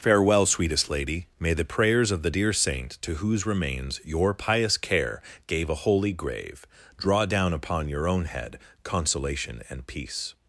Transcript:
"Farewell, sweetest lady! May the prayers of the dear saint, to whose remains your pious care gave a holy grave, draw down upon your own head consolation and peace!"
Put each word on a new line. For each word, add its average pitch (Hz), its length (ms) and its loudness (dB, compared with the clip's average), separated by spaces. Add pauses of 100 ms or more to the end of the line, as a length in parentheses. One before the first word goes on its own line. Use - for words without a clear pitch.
"Farewell, 101 460 6
sweetest 80 420 0
lady! 76 380 -4 (120)
May 82 140 0
the 80 180 -2
prayers 113 380 2
of 87 140 -2
the 85 80 0
dear 98 240 0
saint, 64 380 -2 (100)
to 85 140 -4
whose 104 300 0
remains 69 600 -2
your 82 280 2
pious 110 440 0
care 65 440 0 (260)
gave 80 220 -2
a 80 140 -2
holy 101 300 4
grave, 55 520 -8 (340)
draw 101 260 2
down 95 300 2
upon 78 340 -4
your 73 180 -2
own 90 180 2
head 62 360 -8 (240)
consolation 69 840 -4
and 64 180 -10
peace!" - 480 -10 (140)